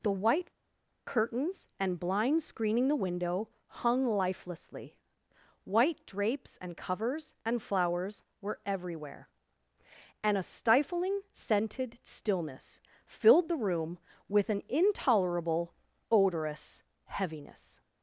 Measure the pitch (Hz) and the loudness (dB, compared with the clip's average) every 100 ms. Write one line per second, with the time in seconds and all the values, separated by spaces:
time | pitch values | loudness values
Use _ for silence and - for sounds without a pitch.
0 | 208 196 208 320 - _ _ _ _ _ | 0 0 2 2 -2 _ _ _ _ _
1 | - 240 226 233 302 - - _ 190 175 | -2 0 0 0 -2 -4 -12 _ -2 -2
2 | 175 196 240 320 - - 220 226 262 294 | -2 0 2 0 -2 -2 0 2 2 0
3 | 185 175 175 180 220 _ _ - 233 247 | 0 -2 -2 -2 -6 _ _ -2 0 2
4 | 262 208 185 185 175 165 - 131 127 _ | 2 2 0 -2 -8 -10 -10 -12 -12 _
5 | _ _ _ _ _ _ - 208 302 - | _ _ _ _ _ _ -2 2 2 0
6 | - 190 208 277 - - 180 175 - 185 | -8 -2 -2 -2 -6 -8 -10 -10 -4 -2
7 | 226 302 - _ 226 240 - 196 175 175 | -2 -4 -8 _ -2 -2 0 0 2 0
8 | 190 208 _ _ 196 - - 196 180 165 | -4 -8 _ _ -8 -6 -4 -4 -4 -6
9 | 147 - 143 _ _ _ _ _ _ - | -10 -12 -20 _ _ _ _ _ _ -20
10 | - _ 214 202 - - - 247 294 349 | -20 _ -2 0 -2 -2 4 4 2 -2
11 | 370 403 - - - 208 220 - 254 - | -2 -4 -4 -8 2 2 2 -4 -6 -8
12 | - - - 185 160 131 - - _ _ | -10 -4 0 0 -2 -6 -6 -8 _ _
13 | _ - 214 311 320 320 208 170 160 180 | _ 4 8 8 6 -2 0 0 -2 -6
14 | _ - _ 202 196 208 - 294 392 - | _ -20 _ 0 2 -2 0 2 2 2
15 | - 220 180 175 165 160 170 _ _ _ | 2 4 4 0 0 -2 -2 _ _ _
16 | _ 220 196 170 156 151 - - _ _ | _ 4 4 2 -4 -6 -8 -10 _ _
17 | _ - 180 156 143 - - - _ _ | _ -4 -4 -4 -12 -12 -10 -10 _ _